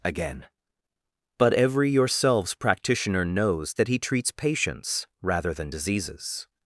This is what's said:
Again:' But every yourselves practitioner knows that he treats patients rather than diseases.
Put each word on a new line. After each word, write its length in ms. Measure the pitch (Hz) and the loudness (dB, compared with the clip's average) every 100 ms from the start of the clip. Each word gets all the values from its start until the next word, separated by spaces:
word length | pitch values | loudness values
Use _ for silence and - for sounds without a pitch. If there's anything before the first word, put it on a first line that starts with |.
Again:' 420 | 92 85 80 67 - _ _ _ _ _ _ _ _ - | -4 -4 -6 -6 -16 _ _ _ _ _ _ _ _ 2
But 160 | 120 | 4
every 380 | 117 127 135 143 | 6 2 2 2
yourselves 640 | 135 127 - 135 117 92 | 4 2 2 2 2 0
practitioner 720 | - 117 92 - 123 104 95 87 | -2 0 0 0 0 2 0 0
knows 480 | 92 107 82 76 | 0 0 0 -4
that 140 | - 113 | 0 0
he 100 | 123 | 0
treats 340 | - 127 - | 0 -2 -2
patients 760 | - 151 156 - 69 - - - _ | -4 -4 -2 -4 -4 -6 -6 -8 _
rather 320 | 92 87 85 | -2 0 -2
than 160 | 78 76 | -4 -6
diseases. 800 | 78 82 101 87 - - - - _ | -4 -2 -2 -4 -10 -10 -10 -12 _